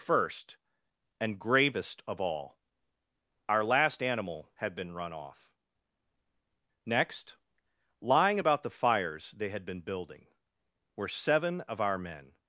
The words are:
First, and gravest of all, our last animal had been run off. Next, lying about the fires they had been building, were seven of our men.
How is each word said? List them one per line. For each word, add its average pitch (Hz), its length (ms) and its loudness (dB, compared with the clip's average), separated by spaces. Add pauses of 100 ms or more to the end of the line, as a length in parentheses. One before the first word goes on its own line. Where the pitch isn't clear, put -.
First, - 560 -2 (600)
and 110 180 -2
gravest 120 680 2
of 113 120 -6
all, 78 380 -4 (920)
our 107 160 2
last 139 380 2
animal 104 540 -4
had 104 180 -4
been 87 220 -8
run 85 180 -6
off. 71 400 -16 (1300)
Next, - 480 -2 (680)
lying 175 380 4
about 156 260 2
the 117 60 -4
fires 92 680 0
they 104 140 -4
had 98 160 -8
been 90 160 -8
building, 92 460 -8 (680)
were 101 140 -4
seven 170 520 0
of 110 200 -6
our 98 160 2
men. 78 340 -10 (160)